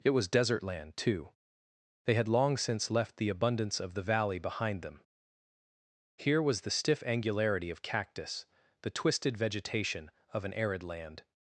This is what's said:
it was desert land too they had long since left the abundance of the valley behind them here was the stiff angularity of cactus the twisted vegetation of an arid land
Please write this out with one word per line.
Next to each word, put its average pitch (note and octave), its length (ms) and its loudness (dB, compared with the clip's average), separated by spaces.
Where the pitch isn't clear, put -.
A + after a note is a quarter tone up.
it C#3 80 6
was B2 160 2
desert A#2+ 360 2
land D#2+ 340 -8
too F2 340 0
they A#2+ 80 4
had A2 140 2
long C3 280 4
since A2+ 340 -2
left A2+ 260 0
the G#2+ 120 0
abundance G#2+ 520 0
of F#2 140 -8
the G2 80 -4
valley G#2 360 2
behind F#2 440 -2
them D2+ 200 -12
here D3+ 260 2
was C3+ 200 0
the - 80 -6
stiff - 360 0
angularity G#2+ 640 0
of E2 120 -8
cactus - 640 -6
the A2 80 -4
twisted C#3+ 460 0
vegetation G2+ 760 -2
of G#2 120 -4
an F#2+ 100 -6
arid G2 300 -2
land E2 400 -10